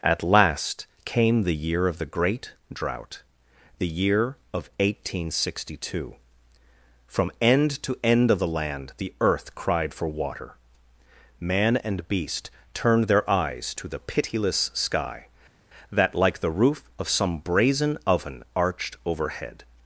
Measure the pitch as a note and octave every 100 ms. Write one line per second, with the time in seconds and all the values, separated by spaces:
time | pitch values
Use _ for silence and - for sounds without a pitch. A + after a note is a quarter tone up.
0 | E2 E2 E2+ G#2 F#2 D2+ - - - _
1 | - A#2+ A2+ A#2 F2+ D#2 D#2+ E2 F2+ E2
2 | D2+ E2+ F2 A#2+ - - _ - C#2+ A#1+
3 | - - _ _ _ _ _ _ F2+ E2
4 | G2 G2+ A#2+ C#3 _ F2+ - - G2 G#2+
5 | - F#2 E2 - - - - D2+ - F2
6 | C2 G1+ _ _ _ _ _ _ _ _
7 | _ - F2 - A#2 C3+ D3+ C#3 - B2+
8 | A#2 A#2 B2 F#2+ F2+ D#2+ D2+ C#2+ C2+ -
9 | F#2 _ G#2+ D#2+ - - - E2+ D#2 -
10 | E2 D2+ C#2+ - B1+ - _ _ _ _
11 | _ - - _ E2+ F#2+ A2 B2 A2+ F#2+
12 | - G2 D2+ - - - - - A#2 A2+
13 | A2 G2+ G#2 G2 D2 B1+ - - - -
14 | - - - A2 G2+ - - - - E2
15 | C2+ - - _ - _ _ - - G2+
16 | F#2 F#2 F#2 - F2 E2 B2+ D3+ - -
17 | - - G2 D#2+ E2+ F2+ B2 C#3 D3+ D3
18 | - F2+ - B1+ - - F2+ - - -
19 | - D#2 D2+ - A1+ - - _